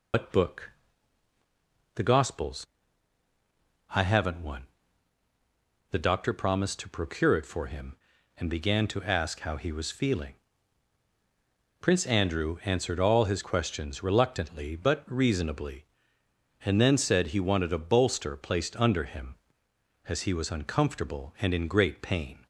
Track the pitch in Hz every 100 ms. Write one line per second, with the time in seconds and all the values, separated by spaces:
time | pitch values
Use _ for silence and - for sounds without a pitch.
0 | _ 101 - 98 87 - - _ _ _
1 | _ _ _ _ _ _ _ _ _ -
2 | 101 131 127 - 73 69 - _ _ _
3 | _ _ _ _ _ _ _ _ _ 101
4 | 92 110 90 85 78 69 67 _ _ _
5 | _ _ _ _ _ _ _ _ _ 92
6 | 87 92 - 107 98 95 98 - - -
7 | 82 - 160 87 - 82 65 67 67 71
8 | _ _ _ - 87 82 101 107 107 98
9 | 95 90 80 - 82 76 87 78 80 -
10 | 139 107 71 - _ _ _ _ _ _
11 | _ _ _ _ _ _ _ _ - 180
12 | 156 110 95 80 78 85 98 92 - 85
13 | 95 117 101 98 - - - - 76 71
14 | 95 104 123 - 80 82 73 82 117 151
15 | - 123 127 92 80 76 73 69 _ _
16 | _ _ _ _ _ _ 101 98 127 139
17 | - 92 87 101 92 98 87 82 82 117
18 | 127 - - 69 - 90 82 - 117 90
19 | 71 76 65 - _ _ _ _ _ _
20 | - 87 - 85 82 80 76 - 147 -
21 | 73 73 69 - 95 87 82 101 90 -
22 | - 90 71 -